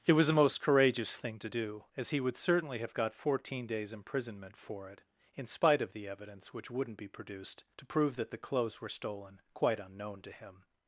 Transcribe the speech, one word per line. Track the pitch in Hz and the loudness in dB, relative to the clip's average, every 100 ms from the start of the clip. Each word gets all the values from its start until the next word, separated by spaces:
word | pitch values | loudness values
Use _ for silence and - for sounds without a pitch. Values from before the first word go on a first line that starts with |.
It | - | 6
was | 156 151 | 6 8
a | |
most | 156 143 - | 6 6 4
courageous | - 139 135 120 110 | 4 6 6 4 -2
thing | - 120 110 | -2 -4 -6
to | 110 | -4
do, | 117 110 104 - - | -4 -4 -6 -10 -6
as | - | -2
he | 147 | 0
would | 127 123 | 0 0
certainly | - 175 156 120 | 2 2 2 -6
have | 113 | -4
got | - 110 | -2 -2
fourteen | - 151 135 - 131 117 | 0 0 0 -2 -6 -4
days' | 110 104 | -4 -4
imprisonment | 107 - 139 117 101 95 - | -10 -4 -4 -4 -10 -14 -14
for | - 101 95 | -12 -10 -10
it, | 101 _ _ _ | -16 _ _ _
in | - | -10
spite | 123 - 160 147 | -8 4 6 6
of | 104 | 2
the | 107 101 | -6 -8
evidence | 98 104 101 - | -10 -10 -14 -12
which | 117 - | -12 -6
wouldn't | 123 120 104 | -4 -4 -6
be | 101 | -12
produced | - 104 98 95 - _ - | -12 -10 -8 -6 -8 _ -20
to | |
prove | - 156 147 | -2 2 2
that | 123 110 | 0 -6
the | 113 | -6
clothes | - 135 117 - | -2 0 0 -4
were | 110 | -8
stolen | - 113 101 98 98 _ | -6 -6 -8 -12 -20 _
quite | - 131 107 | 0 0 0
unknown | 95 98 104 98 | -6 -10 -8 -8
to | 95 | -14
him. | - 104 95 _ _ | -14 -16 -18 _ _